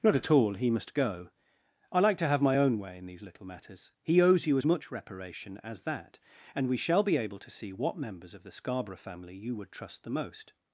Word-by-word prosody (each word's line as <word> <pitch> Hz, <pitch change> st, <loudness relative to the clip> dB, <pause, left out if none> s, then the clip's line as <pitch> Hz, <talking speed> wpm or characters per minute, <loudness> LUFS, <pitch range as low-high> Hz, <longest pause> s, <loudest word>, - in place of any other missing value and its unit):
"Not 215 Hz, -2 st, +6 dB
at -, -, 0 dB
all. 115 Hz, -9 st, +6 dB
He 120 Hz, +3 st, 0 dB
must 115 Hz, -, -3 dB
go. 100 Hz, -11 st, -1 dB, 0.6 s
I 180 Hz, -, +3 dB
like 205 Hz, 0 st, +5 dB
to 165 Hz, -, 0 dB
have 145 Hz, -1 st, +2 dB
my 135 Hz, -1 st, +4 dB
own 135 Hz, -5 st, +4 dB
way 95 Hz, -3 st, -10 dB
in 90 Hz, 0 st, -14 dB
these 90 Hz, +1 st, -14 dB
little 95 Hz, 0 st, -16 dB
matters. 90 Hz, -2 st, -15 dB
He 175 Hz, +2 st, +5 dB
owes 180 Hz, -1 st, +6 dB
you 140 Hz, -3 st, +3 dB
as 135 Hz, +2 st, +1 dB
much 170 Hz, 0 st, +1 dB
reparation 95 Hz, -3 st, -11 dB
as 110 Hz, -3 st, -12 dB
that, -, -, -7 dB, 0.4 s
and 130 Hz, -2 st, -1 dB
we 125 Hz, -1 st, 0 dB
shall 175 Hz, +5 st, +3 dB
be 200 Hz, -6 st, +2 dB
able 105 Hz, -6 st, -5 dB
to -, -, -17 dB
see 100 Hz, -4 st, -11 dB
what 95 Hz, -, -3 dB
members 95 Hz, -, -10 dB
of -, -, -18 dB
the -, -, -16 dB
Scarborough 125 Hz, -7 st, -5 dB
family 90 Hz, +1 st, -13 dB
you 120 Hz, +5 st, -6 dB
would 105 Hz, -3 st, -11 dB
trust -, -, -13 dB
the -, -, -11 dB
most." -, -, -7 dB
115 Hz, 240 wpm, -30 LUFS, 95-145 Hz, 0.6 s, Not